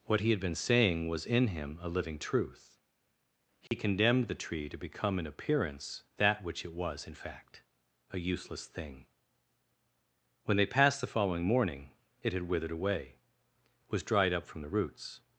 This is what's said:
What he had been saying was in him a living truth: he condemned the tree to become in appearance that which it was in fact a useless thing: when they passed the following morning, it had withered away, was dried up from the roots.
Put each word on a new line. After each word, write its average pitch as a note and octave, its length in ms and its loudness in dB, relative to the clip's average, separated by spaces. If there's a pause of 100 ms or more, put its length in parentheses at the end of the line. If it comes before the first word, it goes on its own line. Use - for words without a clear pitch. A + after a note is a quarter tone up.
What G#2+ 160 2
he A2 100 4
had G#2 80 2
been F2 160 -2
saying F#2 520 4
was E2 180 -2
in A#2+ 240 4
him D2+ 300 -6
a F2 80 -8
living E2+ 300 -2
truth: - 640 -4 (800)
he - 160 -4
condemned G#2+ 540 2
the F#2 140 -6
tree D2+ 280 -6
to - 80 -10
become F#2 420 -2
in D#2+ 80 -2
appearance D#2 800 -4 (100)
that G#2 260 2
which F2 220 -6
it E2+ 80 -10
was E2 340 -4
in D#2 100 -12
fact - 480 -14 (480)
a F#2+ 60 -4
useless F2 480 -4
thing: C#2+ 420 -10 (1400)
when G#2 100 4
they G2+ 100 4
passed C#3 360 4
the - 120 -6
following F#2 300 0
morning, F2 500 0 (300)
it A2+ 80 -2
had F2+ 120 -4
withered E2 280 -2
away, E2 460 -4 (720)
was G2 140 -4
dried F#2+ 300 4
up F2 120 -2
from - 160 -10
the D2 80 -6
roots. E2+ 540 -4 (180)